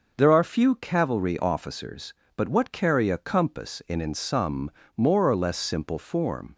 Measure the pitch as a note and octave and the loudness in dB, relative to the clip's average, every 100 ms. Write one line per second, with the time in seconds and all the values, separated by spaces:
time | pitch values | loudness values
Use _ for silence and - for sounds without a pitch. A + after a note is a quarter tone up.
0 | _ - C#3+ D#3 E3+ - B3+ B3+ - F3 | _ 4 6 6 4 2 2 2 -2 0
1 | D3+ A2+ F2+ E2+ F2+ D#2 - - - D#2+ | 2 0 0 0 0 -2 -6 -10 -12 -12
2 | - - _ - G#2+ F3+ - - F3 C#3+ | -16 -20 _ -6 0 0 -2 -2 0 2
3 | G#2+ F2 - F#3+ E3 - G#1 - - E2+ | 2 0 0 0 0 -4 -12 -14 -6 -4
4 | D#2 D2+ - C3+ E2+ C#2 C#2+ _ _ - | -2 -6 -4 -2 -2 -4 -6 _ _ 0
5 | B2 G3 E3+ G2+ F2 - - E2+ D2+ D#2+ | 2 2 2 2 0 -4 -4 -4 -4 -8
6 | - E3+ D3+ C2+ - | -4 -4 -2 -4 -10